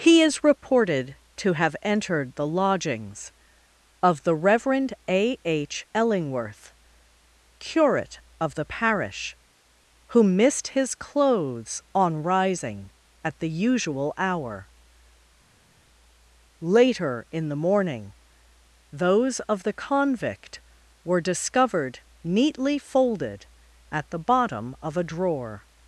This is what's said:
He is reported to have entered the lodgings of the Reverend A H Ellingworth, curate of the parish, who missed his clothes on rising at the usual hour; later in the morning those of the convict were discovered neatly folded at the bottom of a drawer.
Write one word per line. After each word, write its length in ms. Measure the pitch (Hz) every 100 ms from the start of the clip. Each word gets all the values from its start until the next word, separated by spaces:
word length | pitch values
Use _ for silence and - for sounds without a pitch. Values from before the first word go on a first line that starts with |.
He 220 | 339 330
is 200 | 320 -
reported 720 | 302 285 - 254 202 139 127 - _
to 180 | - 196
have 220 | 160 165 147
entered 500 | 208 208 - 160 127
the 140 | - 147
lodgings 840 | 175 196 190 160 113 104 107 - _ _ _ _ _ _ _
of 220 | 180 156
the 100 | 175
Reverend 640 | 160 185 233 269 269 269 - -
A 300 | 185 226 -
H 400 | 170 156 147 - -
Ellingworth, 800 | 214 226 196 151 127 110 107 - _ _ _ _ _ _ _ _ _
curate 600 | - 320 294 156 - - - _
of 160 | 160
the 100 | -
parish, 720 | 147 - 226 208 107 - - - _ _ _ _ _ _ _
who 160 | 240
missed 460 | 208 185 254 - -
his 260 | 269 262
clothes 880 | - - 294 277 226 143 117 110 - _
on 300 | 196 180 156
rising 680 | 160 190 190 180 127 101 98 _ _ _
at 140 | 160 -
the 120 | 165
usual 600 | 160 226 247 170 135 143 -
hour; 540 | 190 180 123 101 95 _ _ _ _ _ _ _ _ _ _ _ _ _ _ _ _ _ _ _
later 680 | 165 214 254 226 160 120 -
in 200 | 160 156
the 120 | 143
morning 520 | 170 202 185 120 101 - _ _ _ _ _ _ _
those 500 | 143 180 202 262 240
of 240 | - 208
the 100 | 214
convict 880 | - - 277 277 247 131 98 - - _ _ _ _
were 160 | 165 180
discovered 800 | 185 175 - 254 254 175 131 - _ _
neatly 540 | 165 196 294 - 269 285
folded 680 | - 262 254 208 123 101 - - _ _ _
at 160 | 151 147
the 100 | 165
bottom 560 | 165 254 240 208 117 135
of 160 | 156 160
a 60 |
drawer. 640 | 165 160 185 147 117 104 _ _